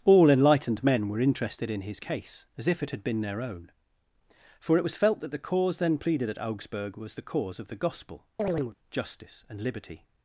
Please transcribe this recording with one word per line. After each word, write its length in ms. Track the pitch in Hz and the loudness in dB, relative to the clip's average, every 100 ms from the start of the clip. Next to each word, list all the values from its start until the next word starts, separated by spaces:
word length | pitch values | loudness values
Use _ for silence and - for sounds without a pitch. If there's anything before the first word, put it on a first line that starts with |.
All 280 | - 196 160 | 8 8 10
enlightened 520 | 131 143 143 123 107 | 8 6 6 2 0
men 260 | 135 123 104 | 2 2 0
were 100 | 107 | 2
interested 500 | 131 127 110 - 113 | 2 2 -4 -4 -4
in 120 | 104 | -4
his 180 | 92 82 | -6 -10
case, 480 | - 143 - - _ - | -8 -8 -8 -20 _ -4
as 120 | 123 | -2
if 120 | 175 | -2
it 100 | 135 | -4
had 120 | 120 | -6
been 180 | 123 113 | -4 -4
their 200 | 104 101 | -4 -6
own, 280 | 127 90 85 _ _ _ _ _ _ _ _ _ | -8 -10 -14 _ _ _ _ _ _ _ _ _
for 160 | - 165 | 2 2
it 80 | |
was 140 | 165 - | 2 0
felt 240 | 208 214 | 0 0
that 100 | 151 | -6
the 80 | 143 | -10
cause 400 | - 185 185 - | -4 0 0 0
then 180 | 170 151 | 0 0
pleaded 320 | 165 151 117 | 0 -2 -2
at 120 | 107 | -4
Augsburg 560 | 113 107 - 107 101 101 | -6 -8 -8 -8 -8 -10
was 180 | 107 | -12
the 80 | - | -12
cause 360 | - 160 98 90 | -6 -6 -6 -10
of 100 | 104 | -14
the 80 | 104 | -6
gospel, 500 | - - - 82 _ - 202 165 123 - _ | -6 -6 -16 -18 _ -8 -4 -4 -6 -10 _
justice, 540 | 135 113 - - - - | -8 -8 -12 -16 -20 -16
and 100 | 104 | -8
liberty. 460 | 117 107 - 80 _ _ | -8 -8 -14 -18 _ _